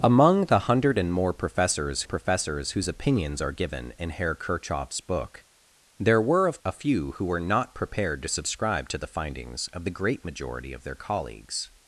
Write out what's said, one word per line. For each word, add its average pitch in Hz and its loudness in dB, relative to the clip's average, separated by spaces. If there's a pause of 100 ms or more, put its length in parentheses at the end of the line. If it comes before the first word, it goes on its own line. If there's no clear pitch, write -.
Among 151 8
the 110 6
hundred 127 4
and 87 2
more 90 2
professors 78 0
professors 80 -2
whose 95 -2
opinions 80 -2
are 69 -2
given 67 -6
in 82 -6
Herr 80 -2
Kirchhoff's - -6
book - -6 (580)
there 113 6
were, 175 2
of 160 -4
a 95 0
few 90 -2
who - -6
were 87 -2
not 104 -2
prepared 80 -4
to 78 -8
subscribe 78 -4
to 73 -6
the - -8
findings 64 -8
of 87 -10
the 95 -2
great 95 -2
majority 65 -8
of 62 -14
their 69 -8
colleagues. 60 -8 (160)